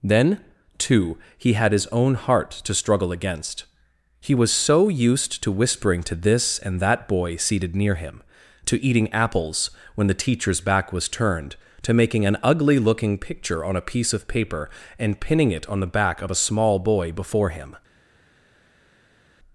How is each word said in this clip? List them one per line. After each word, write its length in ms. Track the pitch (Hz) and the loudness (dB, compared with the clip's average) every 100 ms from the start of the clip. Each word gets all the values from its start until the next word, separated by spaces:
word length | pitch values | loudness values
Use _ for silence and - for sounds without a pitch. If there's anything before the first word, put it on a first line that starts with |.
Then, 400 | 101 107 143 202 - _ _ _ | 4 4 4 2 -6 _ _ _
too, 400 | - 117 85 82 - _ | 2 2 2 -6 -14 _
he 160 | 127 | 0
had 180 | 110 110 | 2 2
his 160 | 101 - | 2 0
own 280 | 117 127 | 0 2
heart 340 | 123 - 120 - | 0 2 0 0
to 220 | - - | -10 -4
struggle 380 | 98 - 101 90 | -4 2 2 0
against: 540 | 87 95 82 - - - _ _ _ _ _ | -2 -4 -6 -8 -12 -16 _ _ _ _ _
he 140 | - | 0
was 220 | 131 113 | 2 4
so 340 | - - 151 208 | 2 4 4 4
used 560 | 151 120 139 - - | 4 2 2 -2 -4
to 80 | 113 | -4
whispering 520 | 98 123 - 104 87 | 0 0 0 0 0
to 120 | 82 82 | -2 -2
this 440 | 101 120 - - | 2 2 0 -4
and 220 | 101 92 | -4 -2
that 300 | 95 120 - | 0 -2 0
boy 260 | 95 87 | -2 -2
seated 400 | 90 - 101 90 | -4 -2 -2 -2
near 200 | 95 104 | -2 0
him, 260 | 87 76 - - _ - _ - | -2 -6 -16 -20 _ -20 _ -2
to 120 | 120 | 0
eating 280 | 131 117 107 | 2 2 2
apples 600 | 110 113 92 80 - - - - | 0 0 -2 -4 -6 -6 -10 -14
when 100 | - | -2
the 160 | 101 95 | 0 0
teacher's 400 | - 117 - 90 | -2 -2 -2 -2
back 320 | 101 95 - | 0 -2 -2
was 160 | 87 - | -6 -6
turned, 460 | - 113 85 71 - _ - | -2 -2 -2 -8 -18 _ -10
to 140 | - | 0
making 320 | 117 113 110 101 | 2 4 2 0
an 100 | 104 | 2
ugly 340 | 123 160 143 139 | 2 2 4 4
looking 400 | 110 110 107 101 | 2 0 -2 -2
picture 480 | - - - 82 | -6 -10 -6 -6
on 100 | 80 | -2
a 120 | 92 - | -4 -4
piece 260 | 123 117 | -4 -2
of 140 | 104 - | -4 -4
paper 420 | 117 104 80 76 - - - | -4 -4 -6 -10 -16 -20 -4
and 200 | 113 101 | -4 -2
pinning 320 | - 156 139 | 0 2 2
it 160 | 80 - | 0 -4
on 120 | 98 | -4
the 80 | 92 | -2
back 340 | 104 98 85 | 0 -2 -2
of 100 | 95 | -6
a 140 | 95 | -4
small 340 | - 107 110 98 | -2 2 2 2
boy 360 | 101 104 85 | 2 0 -2
before 340 | 82 - 110 98 | -6 -2 0 0
him. 300 | 80 67 - _ _ _ _ _ _ _ _ _ _ _ _ _ _ _ _ _ | -4 -14 -18 _ _ _ _ _ _ _ _ _ _ _ _ _ _ _ _ _